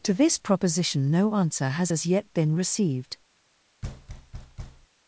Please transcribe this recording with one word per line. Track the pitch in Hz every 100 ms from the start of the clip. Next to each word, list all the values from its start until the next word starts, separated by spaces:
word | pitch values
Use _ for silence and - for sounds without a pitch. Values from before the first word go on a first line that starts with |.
To | -
this | 190 320 -
proposition | - 190 185 165 165 143 135
no | 165 214
answer | 214 165 - 135
has | 147 180
as | 160 175
yet | 185 -
been | 170 156
received. | 160 185 - 185 127 - - _ _ _ _ _ _ - - - - - - - - 65 64 _ _